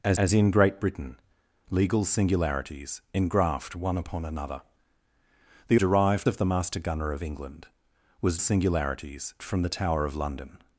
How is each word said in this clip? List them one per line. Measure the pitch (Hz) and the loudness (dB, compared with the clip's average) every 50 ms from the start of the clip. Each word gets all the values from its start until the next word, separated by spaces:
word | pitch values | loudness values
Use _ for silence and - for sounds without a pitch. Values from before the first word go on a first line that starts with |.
| - | 2
As | 104 95 | 2 2
as | 92 101 92 | 2 4 4
in | 104 107 104 104 | 6 6 4 6
Great | 90 104 98 98 98 - | 6 6 6 6 4 0
Britain | - 95 - - 69 65 62 - _ _ _ _ _ _ _ _ _ - | -4 -4 -4 -4 -12 -12 -12 -18 _ _ _ _ _ _ _ _ _ -2
legal | 92 92 101 - 117 107 101 | 2 2 2 4 2 0 0
singularities | - - 113 101 90 95 87 82 76 69 69 67 - 76 69 71 - - - _ _ - | 0 0 0 2 2 2 0 0 -2 -2 -4 -6 -8 -12 -14 -12 -12 -14 -14 _ _ -2
engraft | 98 95 87 98 101 90 82 71 71 - - - | -2 -2 2 2 2 2 2 0 -4 -8 -10 -10
one | 87 87 92 90 | -6 -4 -4 -4
upon | 92 82 - - 82 80 | -4 -6 -6 -8 -6 -6
another | 78 80 76 71 69 67 67 - _ _ _ _ _ _ _ _ _ _ _ _ _ _ _ _ _ _ - _ _ | -6 -6 -8 -8 -8 -10 -12 -12 _ _ _ _ _ _ _ _ _ _ _ _ _ _ _ _ _ _ -20 _ _
the | 117 | 4
derived | 113 98 92 98 98 98 98 101 98 - | 4 6 4 4 4 6 4 2 2 0
of | 127 - | -2 0
the | - 101 | 0 0
master | 92 92 90 87 - - 90 | 0 2 0 -2 -2 -6 -6
gunner | 80 87 80 78 78 76 | -4 -4 -4 -4 -4 -4
of | 73 73 | -4 -6
England | 85 78 76 71 69 67 73 82 - - _ _ _ _ _ _ _ _ _ _ | -6 -8 -8 -8 -10 -14 -14 -18 -20 -20 _ _ _ _ _ _ _ _ _ _
was | - 92 82 | -2 -2 0
singularities | 85 - - 107 95 87 95 85 80 73 69 67 - - 71 69 69 - - - _ | 0 -2 0 2 2 2 2 2 0 0 -2 -4 -6 -10 -14 -14 -12 -14 -14 -14 _
from | - - - 92 | -10 -4 -2 -2
the | 87 87 - | -2 -2 -2
Tower | - 101 87 80 76 73 | -4 -2 0 0 0 0
of | 73 71 | -2 -2
London. | 76 73 73 69 67 69 67 - - _ _ _ | -4 -4 -4 -6 -8 -12 -14 -16 -20 _ _ _